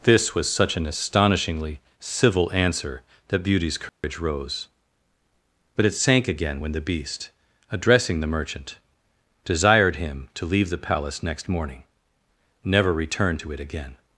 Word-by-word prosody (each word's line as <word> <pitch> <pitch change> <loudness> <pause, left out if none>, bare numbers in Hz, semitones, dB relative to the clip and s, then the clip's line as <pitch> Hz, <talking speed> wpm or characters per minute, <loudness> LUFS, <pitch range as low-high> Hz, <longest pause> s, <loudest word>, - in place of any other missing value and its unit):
This 110 -2 +6
was - - 0
such - - +2
an 80 - -3
astonishingly 80 -3 +1 0.2
civil 90 -2 +2
answer 90 -2 -1 0.3
that 100 -2 -1
Beauty's 95 -5 +1
courage 75 +2 -9
rose: 75 -4 -5 1.1
but 105 - +2
it 105 - +3
sank 130 -2 +4
again 75 -4 -3
when 75 +1 -6
the 80 - -4
beast, 80 -6 -5 0.4
addressing 120 -9 +4
the 75 - -3
merchant, 80 -1 -6 0.7
desired 95 +1 +5
him 70 -5 -8
to - - -7
leave 100 +2 +1
the 85 - -3
palace - - -4
next - - -6
morning, 75 -8 -5 0.8
never 95 -1 +3
return 80 +2 -1
to 75 - -10
it 70 - -10
again. 70 -2 -10
85 Hz, 145 wpm, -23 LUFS, 75-100 Hz, 1.1 s, This